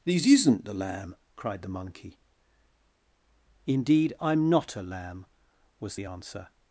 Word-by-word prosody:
"This 175 +3 +1
isn't 270 -2 +6
the 105 - -10
Lamb!" 95 -1 -8 0.2
cried - - -8
the - - -12
Monkey. 95 -1 -13 1.5
"Indeed 150 +4 +2
I'm 155 0 +1
not 165 -2 +2
a 105 - -9
Lamb!" 90 0 -12 0.5
was - - -10
the 100 - -9
answer. 90 -2 -14
105 Hz, 135 wpm, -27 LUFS, -, 1.5 s, isn't